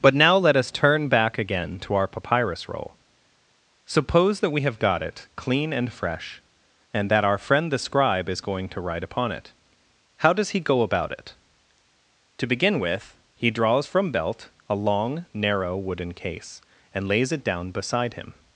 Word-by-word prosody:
But 135 0 +8
now 160 +5 +9
let 160 -7 +5
us 130 -1 +2
turn 145 0 +3
back 115 -3 +3
again 95 -5 -3
to 105 - -6
our 95 -1 +2
papyrus - - -1
roll. - - -10 0.9
Suppose 175 +7 +3
that 205 - +1
we 150 -1 0
have 135 -6 -2
got 95 -7 +1
it, - - -10
clean 140 +5 -1
and 125 -4 -2
fresh, 90 -8 -7 0.5
and 100 0 -2
that 105 -1 +5
our 100 0 +3
friend 145 +9 +2
the 135 - +1
scribe 125 -10 +1
is 95 -2 -4
going 95 -2 -5
to 95 - -8
write 85 0 -5
upon 120 +3 -3
it. - - -11 0.6
How 160 +2 +5
does 205 0 -1
he 200 - 0
go 140 -7 +2
about 110 - 0
it? - - -12 1.0
To - - -2
begin - - +3
with, - - -4 0.2
he 120 -1 +2
draws 115 +5 +2
from 185 +4 0
belt 115 - -4 0.2
a 105 - +1
long, 105 +10 -1
narrow 100 -3 -1
wooden 90 -2 -6
case, - - -10 0.3
and 95 0 -4
lays 115 +6 +2
it 155 -5 -3
down 90 -2 -3
beside 120 +6 -3
him. - - -13
115 Hz, 180 wpm, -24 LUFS, 95-145 Hz, 1.0 s, now